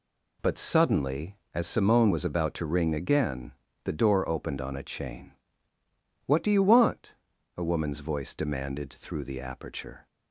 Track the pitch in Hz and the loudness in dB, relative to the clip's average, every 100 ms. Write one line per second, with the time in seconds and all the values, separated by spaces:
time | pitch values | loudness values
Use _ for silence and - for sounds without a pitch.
0 | _ _ _ _ 92 - - 160 165 92 | _ _ _ _ -2 0 0 2 4 2
1 | 67 67 87 - _ 85 82 117 98 120 | 0 -4 -6 -12 _ -6 -2 2 4 4
2 | 110 80 85 78 78 - 78 87 82 78 | 4 2 0 0 -2 -2 0 2 2 0
3 | 90 143 90 64 60 - _ _ - 78 | 0 0 0 -4 -10 -16 _ _ -6 2
4 | 110 98 80 80 80 69 67 67 67 - | 4 4 2 -2 -2 -4 -4 -6 -8 -8
5 | 67 62 - _ _ _ _ _ _ _ | -8 -8 -16 _ _ _ _ _ _ _
6 | _ _ - 156 208 202 190 240 220 - | _ _ -2 0 2 4 6 6 6 0
7 | - _ _ _ _ - 85 82 76 71 | -18 _ _ _ _ -6 0 0 0 -2
8 | 73 73 69 - 76 69 67 69 69 - | -4 -4 -4 -4 -2 -2 -4 -4 -6 -10
9 | - 80 65 64 64 64 64 - 60 58 | -8 -6 -4 -6 -8 -10 -10 -10 -12 -16
10 | _ _ _ | _ _ _